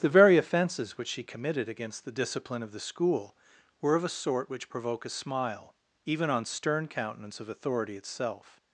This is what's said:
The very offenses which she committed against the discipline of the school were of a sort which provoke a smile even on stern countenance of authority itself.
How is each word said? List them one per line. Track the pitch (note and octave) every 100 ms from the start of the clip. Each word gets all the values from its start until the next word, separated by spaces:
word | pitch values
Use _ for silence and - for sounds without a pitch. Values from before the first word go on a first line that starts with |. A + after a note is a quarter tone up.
The | D#3
very | F#3+ G3+
offenses | E3+ - F3 F3+ - A2 -
which | A#2
she | -
committed | A#2+ A#2 C#3 D3 A2
against | A2 A2+ -
the | -
discipline | A#2 A#2+ - - A#2+
of | A2
the | G2+
school | - - F3 C3+ G2+ _ _ - _ _
were | D3
of | D#3+
a | F3
sort | - D#3+ B2+ C3+
which | B2+ -
provoke | B2 A#2 A#2
a | A#2+
smile | - C#3 C3+ B2 G2 D#2+ _ _ _ -
even | D#3 D#3+
on | B2 A2+
stern | - D#3 D#3 D#3+
countenance | - A2 A2+ G#2 -
of | A2
authority | G#2+ C#3+ B2 G#2+ G2
itself. | - - A#2+ G2 - - _